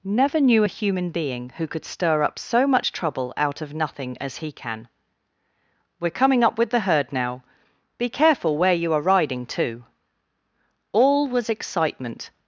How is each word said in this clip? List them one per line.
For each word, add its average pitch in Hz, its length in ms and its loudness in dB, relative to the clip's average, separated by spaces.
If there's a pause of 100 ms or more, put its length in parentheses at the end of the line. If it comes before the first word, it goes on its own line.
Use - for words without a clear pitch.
Never 247 360 2
knew 240 240 6
a 208 60 4
human 190 440 -2
being 131 460 -4
who 160 100 -2
could - 160 -8
stir 156 400 0
up - 160 -2
so 254 280 0
much - 260 0
trouble 135 440 -4
out 147 240 -2
of 147 120 -8
nothing 139 480 -6
as 139 160 -8
he 156 160 -8
can. 113 340 -10 (1120)
We're 170 100 -2
coming 262 320 2
up - 160 2
with 226 140 0
the 233 100 2
herd 165 300 0
now. 127 320 -4 (540)
Be 240 120 -2
careful 254 480 2
where 180 160 4
you 170 200 0
are 151 80 2
riding, 147 440 0
too." 120 400 -4 (1080)
All 277 340 4
was 247 220 -2
excitement. - 840 -4 (160)